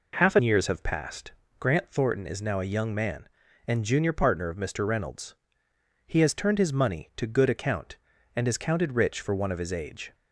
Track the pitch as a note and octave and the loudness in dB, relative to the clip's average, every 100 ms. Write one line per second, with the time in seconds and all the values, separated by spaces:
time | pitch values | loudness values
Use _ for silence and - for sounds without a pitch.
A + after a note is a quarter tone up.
0 | _ - F#3 G3+ A#2 G#2 - F2+ - D#2+ | _ 2 4 6 4 4 2 -4 -4 -4
1 | C#2 - - - _ _ B2+ D#3 - - | -8 -14 -16 -20 _ _ 0 0 -2 -2
2 | C3 G2 E2+ F#2+ G#2+ G2 F#2+ G#2 A2 G#2 | 0 -2 -6 -6 -4 -2 -2 -2 -2 -2
3 | G#2+ D2 - _ _ _ - A#2 G#2 C#3 | -4 -6 -16 _ _ _ -4 -2 2 2
4 | E3 D#3+ C3+ E2 E2+ F2+ G2 - G2+ A2 | 2 2 2 2 -4 -4 -6 -2 -2 -2
5 | D#2+ B1 - _ _ _ _ _ _ _ | -4 -10 -16 _ _ _ _ _ _ _
6 | _ D#3+ D#3 - G3+ G#3 F3+ C3+ B2+ D#2+ | _ 2 4 2 0 2 2 2 0 0
7 | - - A#2 A#2+ C3 A#2 C#3+ F#2+ - - | -10 -8 0 4 4 2 -2 -4 -6 -20
8 | _ _ _ - B2 A2+ - E3 E3 A#2+ | _ _ _ -2 0 0 0 0 2 4
9 | G2+ - - G2 G2 F2 F2 F2 D2 - | 2 2 -4 -2 0 -2 -2 -4 -6 -12
10 | - _ _ | -16 _ _